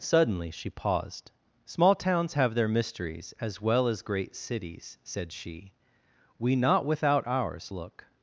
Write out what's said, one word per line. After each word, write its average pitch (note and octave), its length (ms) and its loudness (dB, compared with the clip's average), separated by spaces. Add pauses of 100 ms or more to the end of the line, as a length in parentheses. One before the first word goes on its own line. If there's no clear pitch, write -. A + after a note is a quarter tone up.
Suddenly G#2 460 4
she - 200 -8
paused. - 640 -2 (320)
"Small F3+ 300 4
towns F3+ 400 0
have B2 220 2
their A2+ 120 4
mysteries F2+ 720 -2
as G#2+ 220 -6
well A#2 260 4
as A2+ 140 -2
great G2 340 -4
cities," F2+ 680 -8
said F2+ 280 -6
she; E2+ 420 -12 (640)
"we B2+ 160 4
not C3+ 300 4
without D3 420 2
ours, G#2 440 -4
look." F#2 400 -10 (140)